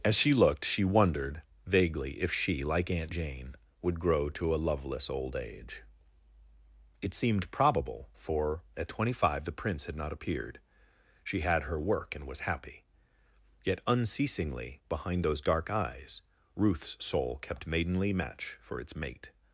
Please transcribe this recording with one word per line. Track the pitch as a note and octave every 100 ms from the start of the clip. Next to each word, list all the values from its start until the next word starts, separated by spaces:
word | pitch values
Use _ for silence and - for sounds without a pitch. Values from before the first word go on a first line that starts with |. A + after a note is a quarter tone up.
As | G#2
she | - D3
looked, | C3+ E2+ -
she | - -
wondered, | F#2+ G#2 F#2+ D2 C#2 D2 - - -
vaguely, | F#2 F2 D#2 C2+
if | - F2
she, | - - D2
like | C#2+ D#2+ F2+
Aunt | F2 D#2
Jane, | E2+ D#2 C2 B1+ - _ _
would | F2+ E2+
grow | F2 D#2 D2
to | - E2
a | D#2+
loveless | D#2+ C#2+ C2+ C2 -
old | C2+ C2
age. | C2 A#1+ - - - - - _ _ _ - - - - - - _
It | F#2
seemed | - B2 G#2 F2
probable, | - C#3+ A#2+ C2 A1 -
for, | - - D2+ D2+ D#2+ - -
at | -
twenty | - A2
five, | B2 F2 D2
The | D#2
Prince | - A2 E2
had | -
not | D2 D2+
appeared. | - - C#2+ A1+ - _ _ _ _ _ _
She | - F#2+
had | E2+ D#2+
her | C#2+ D#2
work | E2+ F#2+ - C#2+
and | C#2
was | B1+
happy; | - E2+ - - _ _ _ _ _ _ _ _
yet | - F#2 -
unceasingly, | B2 A2+ - - - D#2+ B1 A#1+ C2 _
behind | E2 F#2 F2+
those | E2 D2
dark | - E2 -
eyes, | G#2 A1+ - - - _ _ _ -
Ruth's | G#2 F2 - -
soul | - D#2 B1 B1+
kept | - C#2
maidenly | - E2 E2+ F#2 G2+
match | F#2+ C2+ - - -
for | - B1
its | A#1+ D2
mate. | C#2+ B1 - _ _